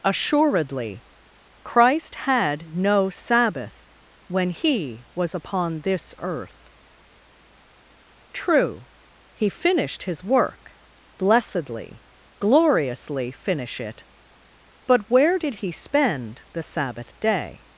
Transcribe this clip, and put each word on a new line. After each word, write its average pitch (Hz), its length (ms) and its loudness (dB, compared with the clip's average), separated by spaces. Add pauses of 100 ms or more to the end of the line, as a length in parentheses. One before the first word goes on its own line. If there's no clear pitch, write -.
Assuredly, 156 1000 0 (600)
Christ 254 520 4
had 160 600 -2
no 196 340 2
sabbath 208 800 -2 (400)
when 180 220 0
he 165 540 -2 (100)
was 175 220 -2
upon 165 460 -2
this 190 360 -4
earth. 143 520 -8 (1600)
True, 147 520 0 (460)
he 208 180 0
finished 311 540 0
his 175 200 -6
work, - 560 0 (380)
blessedly, 185 840 0 (380)
gloriously 160 920 2
finish 139 480 -6
it, 113 260 -10 (800)
but 240 220 2
where 294 280 4
did 285 200 -4
he 190 160 -6
spend 143 720 -2 (100)
the 165 100 -6
Sabbath 120 560 -6
day? 143 460 -2 (140)